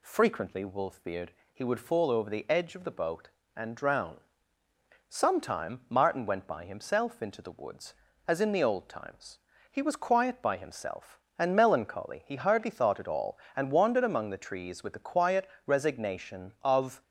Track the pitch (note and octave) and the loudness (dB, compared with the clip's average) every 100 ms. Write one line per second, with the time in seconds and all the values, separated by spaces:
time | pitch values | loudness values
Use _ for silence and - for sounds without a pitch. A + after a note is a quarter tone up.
0 | - - A3+ - G2 F#2+ G2 G2 G2 - | -4 4 4 4 -6 -4 -6 -4 -6 -6
1 | F2+ F2 F2 _ _ _ B2 A#2+ - E3+ | -8 -6 -8 _ _ _ -2 -2 0 2
2 | D#3+ A#2 G#2+ G#2 - E3 E3+ F#3 F3 - | 4 2 0 -4 0 0 0 -8 -10 -4
3 | E2 E2 - _ _ - A2+ A#2 C#3+ C#3 | -4 -4 -12 _ _ -10 -8 -2 0 0
4 | F2 - _ _ _ _ _ _ _ _ | -2 -10 _ _ _ _ _ _ _ _
5 | _ - B3 F#4 - F2+ E2 A#2+ _ B2 | _ 2 2 2 -2 -4 -4 -10 _ 4
6 | D3 C3+ G#2 F#2+ - D#2+ F2 G2+ - G#3 | 4 2 -2 -4 -4 -10 -10 -14 -2 0
7 | A#3 - G#2+ - F2+ - C#2+ - - - | 0 -6 -10 -8 -14 -12 -12 -12 -18 -20
8 | _ _ - E3+ G#3+ G3 B2+ F#2+ - - | _ _ -2 0 2 4 2 2 -6 -14
9 | - - - - _ _ _ - D4 C#4+ | -14 -16 -20 -20 _ _ _ -2 -2 -4
10 | - A#3+ B3+ B3 A2 F#2 F#2+ - - - | 2 4 4 0 -2 -4 -8 -10 -8 -8
11 | - - _ - F3 G3 A3+ D3 G#2 - | -14 -20 _ -2 2 6 6 4 0 -8
12 | - C#2 - C#3 F3 A3+ A3+ - A2+ G2 | -10 -14 -10 -2 2 2 0 2 2 2
13 | F#2 D2+ G1+ - - - C3+ D3 G#3+ B3 | -2 -4 -4 -10 -10 -4 2 4 4 2
14 | B3 C3+ G#2+ F#2+ - F#2 F2+ F2+ G2+ F2+ | 2 0 -2 -6 -8 -8 -6 -8 -10 -10
15 | - F3 F3 F#3+ F#3+ - - C#3 D3+ B2+ | -2 2 4 2 -2 -14 2 2 2 0
16 | G#2 F#2 - F#2+ F#2 _ C3+ C3 C3 - | -4 -4 -10 -12 -12 _ 2 2 2 -10
17 | _ | _